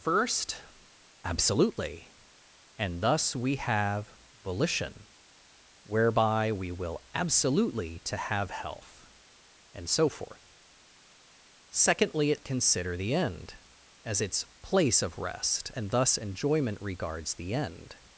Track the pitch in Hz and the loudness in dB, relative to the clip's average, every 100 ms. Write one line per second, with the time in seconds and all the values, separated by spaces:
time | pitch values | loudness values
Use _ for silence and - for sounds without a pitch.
0 | - 180 240 - - - - - - - | 2 2 2 -2 -4 -8 -14 -20 -20 -20
1 | - - 90 82 - 113 220 - 76 73 | -20 -10 -4 0 2 4 2 2 -6 -8
2 | - - - - - - - - 98 87 | -16 -20 -20 -20 -20 -20 -20 -4 -2 2
3 | 110 156 - 131 127 139 - 107 101 104 | 2 2 0 0 -2 -2 0 2 2 -2
4 | 107 - - - 98 92 170 - - - | -6 -16 -20 -10 -6 0 0 0 -4 -8
5 | - - - - - - - - - 107 | -20 -20 -20 -20 -20 -20 -20 -20 -2 4
6 | 113 110 110 110 110 101 90 87 87 82 | 4 6 4 4 0 -2 -4 -4 -4 -6
7 | - - 175 - 135 151 226 117 82 82 | -6 -4 0 2 4 4 2 0 -6 -6
8 | - 98 - 104 98 - 85 - - - | -6 -4 -2 -2 -2 -6 -8 -10 -16 -20
9 | - - - - - - - - 87 - | -20 -20 -20 -20 -20 -20 -18 -12 -2 2
10 | 156 - - - - - - - - - | 2 2 -12 -14 -20 -20 -20 -20 -20 -20
11 | - - - - - - - - - 170 | -20 -20 -20 -20 -20 -20 -8 2 2 4
12 | 208 156 147 147 - 127 - - 90 87 | 2 4 2 2 -2 0 2 0 0 -2
13 | 98 156 143 82 80 - - - - - | 0 0 0 -4 -12 -16 -20 -20 -20 -14
14 | 117 104 101 - - - - 190 147 - | -4 -2 -2 -4 -6 -14 0 4 4 4
15 | 92 - 90 - - - - - 101 120 | 0 -4 -6 -4 -2 -2 -4 -6 0 2
16 | 131 - 104 95 143 156 123 104 101 90 | 2 0 -4 -2 0 2 0 -2 -6 -4
17 | 85 80 82 - 87 123 107 87 82 - | -6 -6 -6 -6 -4 -4 -4 -8 -16 -20
18 | - | -20